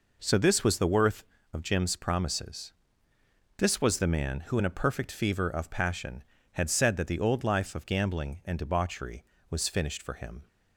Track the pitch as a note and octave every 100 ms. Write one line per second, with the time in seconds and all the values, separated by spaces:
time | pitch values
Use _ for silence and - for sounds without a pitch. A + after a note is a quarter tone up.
0 | _ _ - G#2 E3 G3+ A2+ - F2 G#2
1 | A2 - - _ _ D#2+ - F#2+ F2+ -
2 | - F2+ F2+ - - - - _ _ _
3 | _ _ _ _ _ - G3+ - A#2+ -
4 | F2 D#2+ C#2 C2+ - A#2+ G2 - C#3 -
5 | B2+ - A2 F#2+ F2+ D#2 - - F2+ E2+
6 | C#2 B1+ - _ _ - E2 - B2 F2
7 | D#2+ E2+ G#2+ B2+ A#2 G2+ F#2 E2 - F#2+
8 | G2+ E2+ C#2+ D2 - E2+ D2 F2 F2 -
9 | B1+ A#1 _ _ _ E2 - G2+ D2 -
10 | - - A#1 A#1 - _ _